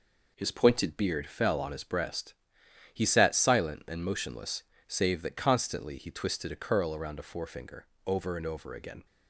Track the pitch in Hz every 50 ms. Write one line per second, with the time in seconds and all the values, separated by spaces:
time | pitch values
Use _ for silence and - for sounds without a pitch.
0 | _ _ _ _ _ _ _ - 98 - - - - 120 120 - 101 82 - -
1 | 104 92 80 73 71 - - - 117 101 82 69 71 71 71 67 - _ - 90
2 | 80 - - - - - _ _ _ _ _ _ _ _ - - - - _ -
3 | 113 107 - 117 104 - - - - 131 127 113 87 76 76 - - - 82 85
4 | 85 95 98 - - - 60 57 55 - - - _ _ _ _ _ _ - -
5 | 98 92 90 80 82 73 - - - 139 131 117 - - - 67 - 76 71 65
6 | - 85 - - - - - - - 82 78 - - - 113 101 90 80 78 78
7 | 78 76 76 71 - - - 87 82 - - 69 62 - - - - _ _ _
8 | _ 92 95 95 - 92 87 85 80 80 80 76 - 65 64 62 - 82 - -
9 | - _ _ _ _